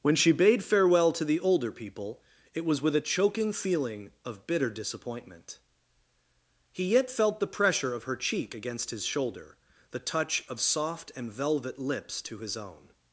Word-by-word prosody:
When 150 +2 +4
she 165 +2 +7
bade 200 +7 +5
farewell 175 -5 +5
to 160 - -2
the 155 +1 +2
older 180 -11 +2
people 105 +1 -11 0.3
it 165 +1 -5
was 150 -4 +1
with 155 0 +1
a 150 - +4
choking 205 +5 +1
feeling 130 - -3
of 110 -6 -10
bitter 165 -7 0
disappointment. 110 -4 -9 1.1
He 185 +3 -2
yet 255 +1 +5
felt 215 -4 +1
the 200 - 0
pressure 180 -11 +2
of 120 -2 -7
her 130 +1 -4
cheek - - -3
against 120 +1 -5
his 110 -5 -6
shoulder, - - -4 0.3
the - - -6
touch - - -1
of - - -8
soft 165 +2 0
and 120 -3 -8
velvet 140 +2 -3
lips 135 +1 -4
to 110 - -10
his 110 -1 -5
own. 95 -7 -14
150 Hz, 175 wpm, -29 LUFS, 120-180 Hz, 1.1 s, she